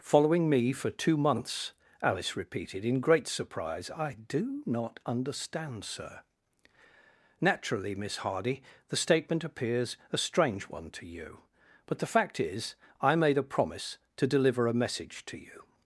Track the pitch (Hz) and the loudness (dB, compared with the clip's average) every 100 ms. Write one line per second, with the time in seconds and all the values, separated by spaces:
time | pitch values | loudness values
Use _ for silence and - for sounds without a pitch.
0 | - 151 151 175 160 135 120 - 113 - | 6 6 6 4 4 4 4 0 -4 0
1 | - 156 147 131 - - - _ _ _ | 2 4 4 2 -2 -8 -8 _ _ _
2 | - 95 - 101 92 113 80 98 113 131 | 0 0 -4 -6 -6 -6 -6 -4 0 0
3 | 139 160 - - 123 - 80 82 - 165 | 4 4 2 -6 -6 -6 -6 -6 -8 -6
4 | 156 107 110 143 240 277 294 117 113 - | -6 -8 -4 -2 -2 -6 -4 -2 -4 -8
5 | - 120 135 131 - 160 156 110 - - | -4 -4 -4 -6 -8 -8 -8 -10 -10 -10
6 | - - _ _ _ _ _ _ - _ | -12 -14 _ _ _ _ _ _ -20 _
7 | _ _ _ _ 175 175 - 113 101 98 | _ _ _ _ 2 2 -2 -4 -4 -6
8 | 104 - 104 95 113 - - - _ 135 | -6 -4 -4 -2 -2 -4 -10 -20 _ -4
9 | - 165 - 165 160 - 117 120 120 - | 4 2 4 -2 -2 -4 -2 0 -2 -6
10 | - 139 - - 151 101 - 78 80 - | -6 -4 0 2 2 0 -8 -12 -12 -14
11 | 85 85 76 - _ _ _ _ - 156 | -12 -12 -14 -16 _ _ _ _ -8 -4
12 | - 226 196 - 85 101 - - - _ | 2 2 2 -2 -2 -2 -8 -12 -20 _
13 | 135 165 151 139 135 - 90 82 - - | 4 6 4 4 0 0 0 -2 -10 -12
14 | _ - 131 139 131 120 117 120 117 - | _ -2 2 4 4 4 2 2 0 -2
15 | 80 - - - - - - _ | -8 -12 -12 -14 -14 -20 -20 _